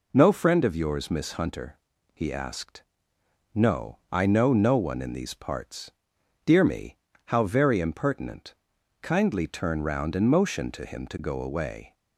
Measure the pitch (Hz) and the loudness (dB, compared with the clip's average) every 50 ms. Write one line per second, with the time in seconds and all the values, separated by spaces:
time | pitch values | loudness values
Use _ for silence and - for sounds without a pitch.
0 | _ _ - 127 151 202 - - - 165 170 175 143 107 78 80 80 76 73 73 | _ _ 6 8 8 8 6 4 2 4 4 4 2 2 0 0 -2 -2 -2 -4
1 | 69 - 82 78 71 - - - 85 82 - 76 64 67 - _ _ _ _ _ | -2 -2 -4 -4 -4 -6 -6 -4 -4 -4 -4 -8 -12 -12 -14 _ _ _ _ _
2 | _ _ _ _ 85 73 65 69 67 64 - - - _ _ - _ _ _ _ | _ _ _ _ -6 -4 -4 -6 -6 -8 -10 -12 -14 _ _ -20 _ _ _ _
3 | _ _ _ _ _ _ _ _ _ _ _ 104 110 113 87 64 55 55 60 _ | _ _ _ _ _ _ _ _ _ _ _ 2 2 2 2 0 -6 -10 -14 _
4 | _ _ - 90 95 98 101 110 120 139 135 107 101 117 135 127 92 73 64 64 | _ _ -2 0 2 4 4 4 4 4 4 4 4 4 2 2 0 -2 -4 -6
5 | 65 62 60 65 62 - - _ - - 73 62 58 _ - - - - _ _ | -6 -6 -8 -8 -8 -10 -12 _ -8 -8 -8 -8 -8 _ -16 -16 -16 -18 _ _
6 | _ _ _ _ _ _ _ _ _ - 156 185 180 107 62 52 52 55 - _ | _ _ _ _ _ _ _ _ _ 4 6 6 6 4 0 -2 -10 -14 -16 _
7 | _ _ _ _ _ - 120 117 113 90 104 131 147 143 120 92 82 82 - - | _ _ _ _ _ -2 0 0 0 2 2 2 2 4 2 2 0 -2 -4 -2
8 | - 143 131 - 64 60 53 - _ - _ _ _ _ _ _ _ _ _ _ | -2 -2 -2 -2 -8 -10 -10 -14 _ -20 _ _ _ _ _ _ _ _ _ _
9 | - - 160 190 214 196 117 92 82 76 - - - 82 80 78 73 76 73 69 | -6 -2 0 2 2 2 0 -2 -4 -4 -4 -4 -4 -2 -2 -2 -2 -2 -2 -2
10 | 73 82 80 92 104 120 143 180 202 - - - 65 62 - - 64 - - 60 | -4 -4 0 2 2 4 4 4 2 0 -2 -6 -6 -6 -8 -10 -12 -12 -10 -12
11 | 65 - - - - 78 69 65 64 65 71 82 78 60 53 55 55 - _ _ | -10 -10 -10 -8 -6 -6 -4 -4 -6 -4 -4 -4 -4 -4 -8 -12 -16 -20 _ _
12 | _ _ _ | _ _ _